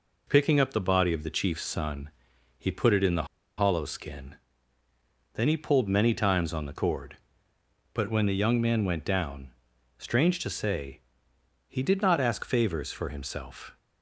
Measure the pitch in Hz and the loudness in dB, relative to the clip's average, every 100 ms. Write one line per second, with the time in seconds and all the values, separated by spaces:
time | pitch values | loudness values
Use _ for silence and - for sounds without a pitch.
0 | _ _ _ 143 147 147 135 107 95 92 | _ _ _ 2 4 2 2 0 2 4
1 | 90 80 76 - 95 82 - - 76 71 | 4 0 -2 -2 -2 -2 -4 -4 -4 -4
2 | 71 _ _ _ _ _ 95 - 120 101 | -10 _ _ _ _ _ -6 2 4 4
3 | 92 85 78 _ _ - 101 85 73 - | 2 0 -2 _ _ 0 2 2 -4 -8
4 | - 71 67 - _ _ _ _ _ _ | -10 -12 -14 -18 _ _ _ _ _ _
5 | _ _ _ - 123 156 - 139 101 98 | _ _ _ -2 0 0 2 2 4 4
6 | 117 110 101 92 82 78 71 - 92 73 | 4 2 2 2 0 -2 -6 -2 -2 -2
7 | 71 - _ _ _ _ _ _ _ - | -8 -18 _ _ _ _ _ _ _ -6
8 | 101 110 104 98 107 120 117 117 95 85 | 0 2 2 2 2 2 2 2 0 0
9 | 76 95 76 69 67 _ _ _ _ _ | 0 0 -2 -8 -14 _ _ _ _ _
10 | - 120 170 180 131 - 107 85 69 - | -2 2 2 0 -6 -4 -2 -2 -6 -14
11 | _ _ _ _ _ _ _ 127 139 190 | _ _ _ _ _ _ _ -4 0 0
12 | 196 165 123 107 - 120 110 80 71 - | 2 2 2 0 0 2 2 0 -6 -6
13 | 80 71 71 73 67 - - - _ _ | -6 -6 -8 -8 -10 -14 -18 -20 _ _